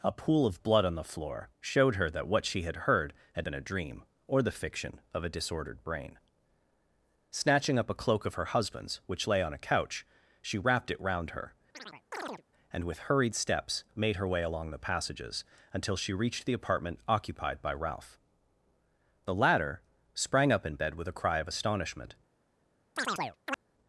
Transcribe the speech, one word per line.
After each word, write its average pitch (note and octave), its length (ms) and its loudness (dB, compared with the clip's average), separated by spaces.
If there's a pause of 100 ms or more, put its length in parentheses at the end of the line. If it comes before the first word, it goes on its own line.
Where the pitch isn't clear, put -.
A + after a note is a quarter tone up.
A - 80 2
pool D#3 360 4
of F#2 160 -2
blood A2 200 8
on F2 120 2
the D#2 80 -4
floor D2 460 -8 (100)
showed C3+ 360 4
her F#2 140 2
that D2+ 180 -4
what G2+ 160 2
she F#2 200 -2
had D#2+ 240 -4
heard F2 260 2 (200)
had E2+ 120 -4
been D#2+ 80 -4
a C#2 80 -6
dream E2 440 -6 (220)
or C3+ 140 4
the G#2+ 100 2
fiction - 520 -8 (100)
of E2 100 -2
a E2+ 60 -2
disordered D#2 560 -6
brain. D#2+ 340 -6 (1120)
Snatching C#3+ 480 4
up G#2 120 0
a G2 40 0
cloak A2 300 2
of - 100 -2
her E2+ 120 -2
husband's - 580 -2
which - 220 -4
lay G2 160 4
on D#2 100 -2
a C#2 60 -10
couch, - 480 0 (340)
she - 160 -4
wrapped A#2+ 340 2
it - 100 -2
round F2 300 -2
her, - 220 -10 (1200)
and E2+ 100 -4
with E2+ 180 -4
hurried C3 360 4
steps - 480 -2 (100)
made G#2+ 220 2
her G2 100 -2
way F2+ 160 2
along D#2+ 300 -2
the D2 60 -8
passages D2 680 -4 (280)
until F#2+ 240 -2
she - 160 -4
reached A2 320 -2
the C3+ 80 0
apartment F2 540 -2
occupied E2 560 0
by D2 100 -2
Ralph. D2+ 460 -6 (1080)
The F#2+ 100 0
latter G2+ 460 2 (300)
sprang C#3 380 2
up G2+ 160 4
in D#2 80 -4
bed D2+ 220 -2
with E2+ 100 -6
a F2 120 -8
cry E2+ 200 2
of D2+ 80 -2
astonishment. - 680 -4 (1700)